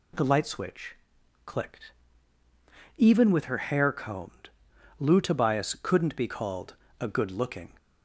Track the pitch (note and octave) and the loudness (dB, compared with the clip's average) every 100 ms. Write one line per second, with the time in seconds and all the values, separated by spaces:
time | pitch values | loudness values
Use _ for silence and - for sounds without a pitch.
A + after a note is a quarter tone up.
0 | _ - B2+ C#3 - - F#2 - - - | _ -4 2 2 0 -10 -10 -12 -18 -18
1 | _ _ _ _ - - - - - _ | _ _ _ _ -8 -8 -8 -14 -20 _
2 | _ _ _ _ _ _ _ - - - | _ _ _ _ _ _ _ -20 -20 4
3 | A3 A3+ A3+ E3+ - B2 - C#3+ C#3+ - | 6 6 6 4 0 -6 -2 0 0 -2
4 | - G2 F2 _ - _ _ _ - - | -10 -10 -12 _ -20 _ _ _ -20 -4
5 | C#3+ F#3 D#3+ D3 A2+ G#2+ F#2+ - - F3+ | 4 4 4 2 2 0 -4 -8 0 0
6 | D#3+ - A#2+ - G#2 F#2 - - _ _ | 0 -2 -6 -4 -6 -6 -12 -20 _ _
7 | A#2 A2 G2+ F#2+ B2 - E2 - _ _ | -4 -2 -4 -4 -6 -8 -16 -20 _ _